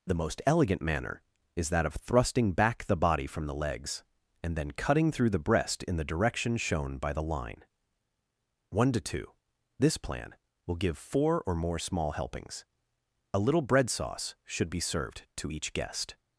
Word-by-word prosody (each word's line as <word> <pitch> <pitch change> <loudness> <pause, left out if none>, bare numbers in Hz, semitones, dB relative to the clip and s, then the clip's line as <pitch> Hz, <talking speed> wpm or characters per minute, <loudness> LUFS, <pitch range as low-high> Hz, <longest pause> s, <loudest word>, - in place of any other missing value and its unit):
The 95 - +1
most 80 -2 -3
elegant - - +5
manner 75 -5 -2 0.3
is 85 -3 -1
that 85 -2 +2
of 75 - -2
thrusting 120 -4 +3
back 110 +7 +3
the 105 - +2
body 80 -5 +3
from 75 +1 -6
the 70 - -5
legs, 75 -2 -4 0.4
and 85 -1 -4
then 75 -2 -4
cutting 155 - +3
through 125 -5 +3
the 95 -8 -1
breast - - +3
in 90 - -3
the 80 - -2
direction 115 - +1
shown 70 -9 -1
by 75 +3 -3
the 80 - -3
line 80 -5 -5 1.1
one 120 +8 +4
to 115 - +1
two: - - -6 0.5
this - - +4
plan - - -9 0.3
will 90 0 -3
give 85 -5 -1
four 155 +4 +1
or 90 - 0
more 85 0 -2
small 80 -2 -2
helpings. - - -8 0.7
A 95 - +2
little 140 +12 +4
bread 130 -4 +4
sauce - - -3
should - - -2
be 90 - -3
served 85 - -3
to 70 - -5
each 75 0 -5
guest. - - -4
85 Hz, 180 wpm, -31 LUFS, 75-115 Hz, 1.1 s, elegant